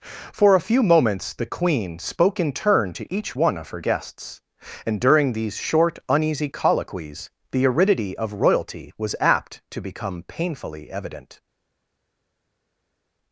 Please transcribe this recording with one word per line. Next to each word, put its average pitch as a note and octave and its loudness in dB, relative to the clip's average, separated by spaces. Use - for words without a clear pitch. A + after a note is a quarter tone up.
For G3+ 6
a F3+ 2
few B3 4
moments D3 4
the A#2+ -2
Queen A2 -2
spoke - 2
in D#3 0
turn A#2 2
to - -8
each - -6
one C3 2
of D#2 -10
her F2 -8
guests; - -4
and G#2+ -2
during C3+ 4
these A2 -4
short E3 0
uneasy D3+ 0
colloquies F#2 -4
the C3 0
aridity C3 2
of G#2 -4
royalty G2 0
was G#2+ -4
apt - 0
to C3 -6
become F#2 -8
painfully F2+ -8
evident. E2+ -10